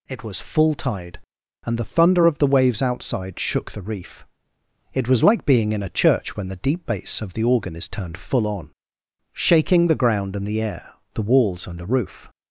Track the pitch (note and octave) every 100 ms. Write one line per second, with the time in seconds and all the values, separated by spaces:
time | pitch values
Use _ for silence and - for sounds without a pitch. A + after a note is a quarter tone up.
0 | _ C3 A2 F#2+ - - D#3 D3+ C3 G2+
1 | F2 - - _ _ _ - A2+ G2 -
2 | E3+ F3+ E3+ D3 C#3+ C3+ C3 A2+ C3 B2
3 | - G#2 F#2+ - - - - A2 F#2+ G#2
4 | F2 - - _ _ _ _ _ _ C3+
5 | A#2+ B2+ D#3 A3+ - B2 G#2+ G#2+ F#2+ -
6 | E3 B2 - - F#2+ F#2+ C3+ F3 - G2+
7 | - - G2 A2 A#2 B2 F#2+ D#2+ - -
8 | F2+ E2 - B2+ G#2+ G2+ - _ _ _
9 | _ _ _ - - E3 - F3 E3+ B2+
10 | B2 G#2+ G2 G2 G2+ G#2+ A2 E2+ - _
11 | _ - G#2 C3 A2 F2 - E2+ E2+ B2+
12 | G2 - - _ _